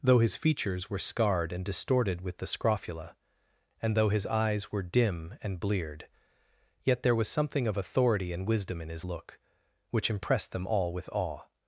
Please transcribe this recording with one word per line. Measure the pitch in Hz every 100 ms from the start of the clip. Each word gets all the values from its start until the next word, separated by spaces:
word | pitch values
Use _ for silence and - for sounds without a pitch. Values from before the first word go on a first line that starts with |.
Though | 127 127
his | 113
features | - 160 151 101 92 -
were | 98
scarred | - - 107 92 82
and | 90
distorted | 92 92 - 127 104 87
with | 92 -
the | 92
scrofula, | - 113 107 - 82 82 - _ _ _ _ _ _
and | 113
though | 110 110
his | 104
eyes | - 110 110 107 -
were | 104
dim | 90 123 113 85 82 98
and | 101 90
bleared, | 101 101 80 76 - _ _ _ _ _ _ _
yet | - 127
there | 123
was | 117 110
something | - 151 143 117
of | 98
authority | - - 123 104 90
and | 87 95
wisdom | 113 92 85
in | 80
his | 82
look, | 87 85 - - _ _ _ _ _
which | 113 -
impressed | 104 - 127 -
them | 92 92
all | 104 87
with | 87 -
awe. | 104 87 76 - _